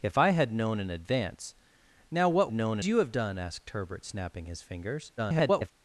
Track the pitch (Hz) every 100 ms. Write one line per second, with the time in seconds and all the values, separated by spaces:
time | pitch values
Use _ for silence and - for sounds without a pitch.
0 | 101 131 175 170 127 110 110 107 95 85
1 | 85 127 95 - - - _ _ _ _
2 | _ 170 180 170 196 113 110 107 185 226
3 | 151 123 107 95 87 - - 104 92 92
4 | - 98 87 90 82 85 - 90 95 147
5 | - - 107 160 147 196 104 _